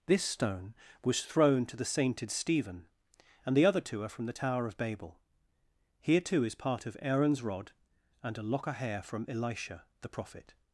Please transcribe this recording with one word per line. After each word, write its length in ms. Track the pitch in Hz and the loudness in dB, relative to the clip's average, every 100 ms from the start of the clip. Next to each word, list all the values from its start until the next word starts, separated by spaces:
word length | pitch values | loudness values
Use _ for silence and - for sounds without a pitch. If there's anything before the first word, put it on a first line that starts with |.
| - | 4
This 160 | 185 | 2
stone 500 | - - 113 92 95 - - - | 2 -2 -2 -2 -8 -16 -20 -4
was 200 | 127 117 | 0 0
thrown 420 | - 160 147 135 120 | 0 6 6 6 0
to 100 | 120 | -4
the 80 | |
sainted 460 | 120 - 131 120 110 | -2 2 2 0 -4
Stephen, 560 | - - 160 101 90 - _ _ - _ _ | -4 0 0 0 -10 -14 _ _ -20 _ _
and 100 | - | 2
the 100 | 135 | 6
other 160 | 185 185 | 6 4
two 220 | - 110 | -4 -6
are 60 | 107 | -6
from 160 | - | -6
the 80 | 117 | -6
Tower 340 | - 131 127 117 | -4 -2 0 -2
of 120 | - | -4
Babel. 420 | 117 107 82 - _ _ _ _ _ _ _ _ | -4 -4 -10 -16 _ _ _ _ _ _ _ _
Here, 220 | - 170 | 2 2
too, 220 | 175 170 | 4 2
is 120 | 113 - | 2 -2
part 300 | 135 120 117 | -4 -4 -6
of 120 | - | -8
Aaron's 400 | 139 135 147 139 | 0 4 4 2
rod, 300 | 117 95 101 _ _ _ _ _ | 0 -4 -8 _ _ _ _ _
and 140 | 120 110 | -8 -6
a 60 | |
lock 240 | 107 135 - | -4 -2 -4
of 80 | 120 | -6
hair 260 | 123 101 | -4 -6
from 240 | - 107 - | -6 -8 -6
Elisha 580 | 117 120 113 - 87 _ _ | -4 -4 -4 -10 -14 _ _
the 80 | - | -10
prophet." 440 | - 98 - - _ _ | -10 -10 -14 -20 _ _